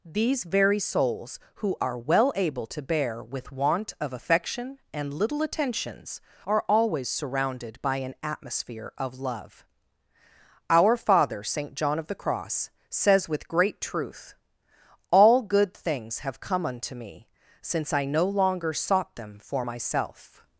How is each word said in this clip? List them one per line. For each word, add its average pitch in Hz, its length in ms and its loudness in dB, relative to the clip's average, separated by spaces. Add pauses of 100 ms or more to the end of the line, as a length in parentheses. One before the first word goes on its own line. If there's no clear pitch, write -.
These 220 420 0
very 196 340 2
souls 123 580 -2 (180)
who 196 240 -2
are 123 180 -2
well 165 420 4
able 139 300 -2
to - 140 -8
bear 135 400 -2
with 120 300 -8
want 147 480 0
of 131 140 -4
affection 240 680 -2 (140)
and 143 200 -4
little 226 300 -2
attentions 247 800 -6 (260)
are 208 220 0
always 208 400 2
surrounded 127 720 -4
by 135 160 0
an 131 260 -4
atmosphere 120 760 -8
of 131 220 -6
love. 117 460 -8 (1040)
Our 180 260 6
Father, 147 480 2
Saint 147 320 -6
John 151 240 0
of 156 80 -8
the 196 80 -6
Cross, - 560 -4 (180)
says - 380 4
with - 220 -4
great 175 320 0
truth: - 540 -6 (760)
"All 226 320 8
good 202 300 4
things 117 460 -4
have 139 200 -6
come 180 260 -2
unto 127 300 -6
me, 117 340 -12 (320)
since 156 320 -2
I 143 120 0
no 147 180 2
longer 185 500 0
sought - 440 -2
them 104 240 -12
for 127 240 -4
myself." - 840 -6 (140)